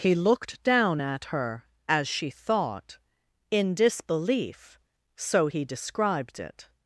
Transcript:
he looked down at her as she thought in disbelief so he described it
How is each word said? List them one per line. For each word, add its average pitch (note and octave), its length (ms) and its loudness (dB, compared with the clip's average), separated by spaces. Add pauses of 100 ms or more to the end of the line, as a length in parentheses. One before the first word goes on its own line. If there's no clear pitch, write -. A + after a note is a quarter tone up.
he F#3 140 4
looked F#3+ 480 0
down A3 360 2
at C#3 280 -4
her A#2+ 400 -4 (200)
as D3+ 220 2
she - 220 -6
thought D3+ 720 -4 (520)
in G3 220 2
disbelief F3+ 1040 -2 (340)
so E3 340 0
he D3 200 -2
described D3+ 760 -4
it - 300 -14 (160)